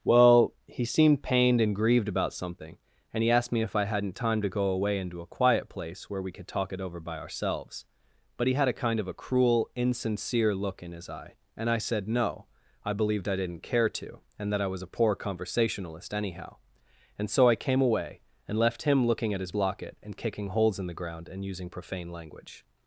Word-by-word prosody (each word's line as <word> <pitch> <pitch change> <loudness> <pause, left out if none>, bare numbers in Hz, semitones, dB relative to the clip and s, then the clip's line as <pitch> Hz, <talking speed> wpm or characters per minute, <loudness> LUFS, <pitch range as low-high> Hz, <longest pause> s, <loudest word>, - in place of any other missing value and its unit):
"Well, 120 0 +8
he 125 - -5
seemed 150 +3 +5
pained 125 -2 +4
and 105 -2 +2
grieved 110 +1 +3
about 95 -2 -1
something, 85 -3 -9 0.4
and 110 0 0
he 115 - +3
asked 120 0 +3
me 115 -2 +1
if 110 -1 -4
I 105 -1 +3
hadn't 100 -2 -2
time 115 -2 0
to 100 - 0
go 100 +1 -1
away 100 +1 +1
into 90 -2 -6
a 85 - -13
quiet 125 +7 +2
place 85 +4 -9
where 95 -2 -4
we 95 - -5
could 90 0 -15
talk 95 0 -3
it 95 - -6
over 90 -2 -6
by 80 -1 -7
ourselves; - - -5 0.5
but 120 - -1
he 130 - +3
had 140 -1 +3
a 125 - -1
kind 115 -2 +1
of 105 - -3
a - - -5
cruel, 125 -3 +2
insincere 115 -3 0
look 95 0 -5
in 85 -1 -10
his 85 0 -12
eye, - - -11 0.2
and 115 +1 -2
I 115 - +3
said 110 -2 -2
no, 120 +1 -1 0.4
I 105 - -1
believed 105 -1 -1
I 95 - +1
didn't 90 -3 -4
care 120 -3 +2
to, - - -9 0.2
and 105 0 -3
that 105 0 0
I - - +1
was 95 -1 -4
a 90 -1 -13
poor 115 -3 +4
conversationalist, 95 -1 -3
anyhow; 100 -4 -6 0.6
and 105 0 -2
so 125 +5 +6
I 120 - +6
came 130 +2 +1
away, 120 -4 0 0.3
and 105 - -3
left 115 +5 +2
him 135 -3 +5
looking 115 -3 0
at 95 - -4
his 90 -1 -6
locket 100 -1 -2
and 105 -1 -11
kicking 105 -3 -5
holes 110 +1 +2
in 95 -2 -5
the 85 - -9
ground 85 -1 -8
and 95 +1 -8
using 95 -2 -7
profane 90 -1 -8
language. 85 -2 -13
105 Hz, 220 wpm, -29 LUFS, 95-115 Hz, 0.6 s, Well